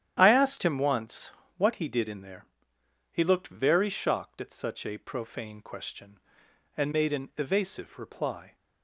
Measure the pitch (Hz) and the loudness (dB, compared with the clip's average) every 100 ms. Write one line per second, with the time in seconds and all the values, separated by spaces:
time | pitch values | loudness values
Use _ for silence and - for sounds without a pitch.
0 | _ - 190 254 277 - 175 135 143 127 | _ 6 6 8 4 2 0 2 2 0
1 | 110 - - - _ _ 202 - 156 120 | -2 -10 -12 -16 _ _ 0 2 -2 0
2 | 107 104 98 95 - _ _ _ _ _ | 0 -6 -12 -16 -18 _ _ _ _ _
3 | _ - 165 180 - 92 135 175 208 - | _ -2 2 2 0 0 4 4 2 0
4 | - 107 90 - 127 - 120 - 110 104 | 0 0 -2 -12 -10 -6 -6 -4 -8 -8
5 | - 131 113 - 110 107 - 107 - - | -8 -8 -6 -10 -10 -12 -12 -10 -10 -12
6 | 101 101 _ _ _ _ _ - 147 156 | -16 -20 _ _ _ _ _ -4 -2 0
7 | 156 139 135 - 139 196 185 - - - | 0 -2 -6 -8 -2 0 0 -6 -10 -12
8 | 113 - 143 92 95 _ _ _ | -14 -4 -4 -4 -14 _ _ _